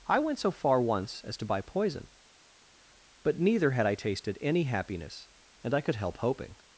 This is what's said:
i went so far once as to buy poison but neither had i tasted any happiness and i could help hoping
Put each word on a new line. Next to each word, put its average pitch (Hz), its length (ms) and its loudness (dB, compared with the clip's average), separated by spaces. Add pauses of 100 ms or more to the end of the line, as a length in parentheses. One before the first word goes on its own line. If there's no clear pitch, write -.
i 208 120 4
went 269 200 0
so 196 120 0
far 131 300 4
once 107 420 0
as - 140 -8
to - 80 -4
buy 101 160 0
poison 190 460 -4 (1160)
but 151 160 0
neither 180 320 4
had 123 140 2
i 104 100 4
tasted 101 480 -2
any 160 220 2
happiness 95 680 -4 (340)
and 123 100 -2
i 139 80 2
could 151 160 -2
help 95 220 -4
hoping 120 360 -2 (240)